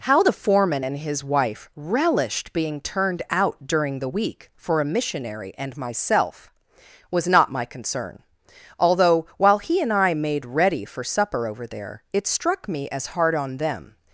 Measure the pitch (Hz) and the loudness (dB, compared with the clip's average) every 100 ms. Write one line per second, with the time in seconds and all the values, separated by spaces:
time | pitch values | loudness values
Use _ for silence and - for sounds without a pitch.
0 | - 285 370 - - 202 190 139 135 143 | 4 4 4 2 2 2 4 0 -2 -6
1 | 156 143 139 143 123 107 - - 151 240 | -6 -6 0 0 0 -4 -16 -14 -4 0
2 | 339 196 117 - - 165 156 147 - 196 | 2 0 -2 -6 -6 -4 -4 -6 -6 -2
3 | 190 175 - 175 190 - 139 156 147 135 | -2 -4 -4 0 0 -2 -2 0 0 -4
4 | 131 170 208 - - _ - 160 143 196 | -4 -4 -4 -6 -20 _ -2 0 0 -2
5 | - 147 117 107 95 - 135 127 123 120 | -2 -6 -8 -8 -10 -8 -10 -8 -8 -6
6 | - 208 90 - - _ _ _ - - | 2 2 2 -6 -20 _ _ _ -20 -20
7 | _ 180 170 185 - 131 120 131 110 131 | _ -2 4 4 4 0 -6 -8 -6 -6
8 | 95 - _ _ _ - - - 175 180 | -6 -10 _ _ _ -20 -20 2 2 6
9 | 175 165 160 _ 196 202 - 359 247 208 | 6 6 0 _ 4 4 2 0 2 2
10 | 190 156 151 147 120 139 190 147 98 - | 2 2 0 -2 -2 2 2 2 -8 -8
11 | 120 - 202 127 117 107 120 110 101 107 | -4 -2 -2 -2 -4 -6 -10 -10 -12 -14
12 | _ 202 - - 330 392 - 156 139 135 | _ -4 -2 -2 -2 -2 -4 -6 -4 -6
13 | - 175 165 160 135 131 156 107 65 _ | -6 0 2 2 -4 -4 -4 -4 -10 _
14 | _ | _